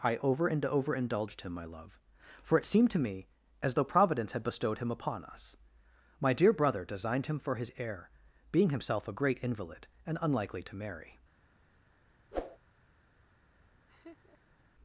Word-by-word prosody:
I 115 -2 +2
over 140 +6 +2
and 150 -4 0
over 140 +1 +1
indulged 110 -5 -3
him, 90 - -9
my 85 -1 -8
love, 80 -1 -16 0.4
for 160 - +4
it - - -1
seemed 225 +3 +6
to 190 - +1
me 95 -8 -3 0.3
as - - 0
though - - +4
Providence - - +4
had - - -4
bestowed 110 - -1
him 120 -1 -2
upon 115 - -5
us. - - -13 0.6
My 135 -1 +4
dear 180 - +7
brother 145 - +1
designed 110 - -2
him 155 -1 -2
for 130 -1 -3
his 120 0 -6
heir; 110 -8 -7 0.4
being 180 +2 +5
himself 115 -5 -2
a 110 - -6
great 130 +3 +1
invalid, 105 -9 -6 0.2
and 160 0 -3
unlikely 125 - -1
to 100 - -14
marry. 100 -5 -11
125 Hz, 155 wpm, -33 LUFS, 100-145 Hz, 0.6 s, dear